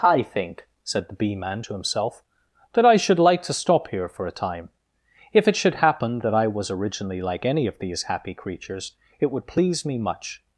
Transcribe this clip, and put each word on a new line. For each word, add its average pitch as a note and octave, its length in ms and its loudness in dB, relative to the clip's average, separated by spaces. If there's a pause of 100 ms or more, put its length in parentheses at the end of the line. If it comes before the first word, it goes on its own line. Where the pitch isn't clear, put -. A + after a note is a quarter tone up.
"I E3 200 4
think," F2 420 -8 (180)
said - 260 -4
the G2+ 60 -14
Bee G#2 200 -2
man F#2+ 260 -6
to - 140 -10
himself, G#2 500 -6 (480)
"that A#3 140 4
I A#3 100 10
should F#3+ 240 4
like F3 240 6
to - 100 -6
stop - 360 2
here F#2 180 -4
for F2+ 200 -8
a - 120 -10
time. F2 300 -6 (640)
If G#3 120 6
it G#3 120 2
should - 180 2
happen A#2+ 440 0
that A2 140 0
I A2 140 4
was G#2 240 -4
originally F#2+ 500 -4
like F2+ 240 -4
any C3+ 220 0
of F#2 120 -6
these F2+ 240 -6
happy F#2 300 -6
creatures F#2+ 600 -10 (260)
it D3 100 2
would C3+ 160 -6
please F3 400 0
me C#3 120 -4
much." - 440 -6 (160)